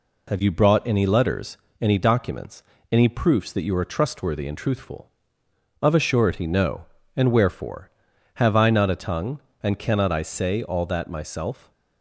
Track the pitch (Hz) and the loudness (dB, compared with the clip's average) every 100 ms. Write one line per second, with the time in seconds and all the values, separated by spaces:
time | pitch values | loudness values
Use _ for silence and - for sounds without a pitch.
0 | _ _ - 98 101 82 104 104 120 104 | _ _ -8 -2 0 4 4 4 2 0
1 | 98 110 120 55 - - _ _ 107 101 | 2 2 0 -4 -10 -18 _ _ 0 2
2 | 117 120 - 64 - - _ _ _ 117 | 2 0 -4 -10 -12 -20 _ _ _ 2
3 | 120 - 175 123 - 101 85 90 87 - | 2 2 0 0 0 -6 -2 -2 -2 -2
4 | 151 - 90 73 71 76 - 127 - - | -4 -2 -6 -4 -6 -4 -4 -4 -8 -18
5 | - _ _ _ _ _ _ _ 147 160 | -18 _ _ _ _ _ _ _ 2 2
6 | - 123 104 - 82 92 87 - - _ | 2 2 2 0 -2 0 0 -4 -16 _
7 | _ - 131 117 95 - 57 50 - _ | _ -2 2 4 2 0 -12 -12 -18 _
8 | _ _ _ - 120 107 110 113 101 90 | _ _ _ 0 2 4 4 4 2 -2
9 | - 82 101 147 _ _ 104 98 - 104 | -4 -6 -6 -10 _ _ -4 -4 -2 0
10 | 98 80 - - 92 107 - 87 87 87 | 0 -2 -4 -4 -4 -4 -4 -4 -2 -4
11 | - 80 78 - 87 135 _ _ _ _ | -6 -10 -10 -8 -8 -10 _ _ _ _